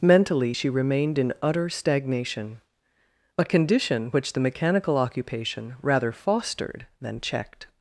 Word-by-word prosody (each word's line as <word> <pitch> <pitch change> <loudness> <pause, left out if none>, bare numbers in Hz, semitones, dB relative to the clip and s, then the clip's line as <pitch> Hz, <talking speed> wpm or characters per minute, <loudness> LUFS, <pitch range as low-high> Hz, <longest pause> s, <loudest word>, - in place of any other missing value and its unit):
Mentally 175 -9 +6
she 140 +3 -1
remained 135 +3 +1
in 130 -2 +2
utter 165 +4 +1
stagnation, 125 -9 -2 0.7
a 175 - +4
condition 165 - +2
which 135 +1 0
the 130 - -1
mechanical 165 +4 +1
occupation 125 -2 -4
rather 130 -5 +2
fostered 205 - -3 0.2
than - - -8
checked. 435 - -6
135 Hz, 125 wpm, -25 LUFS, 125-170 Hz, 0.7 s, Mentally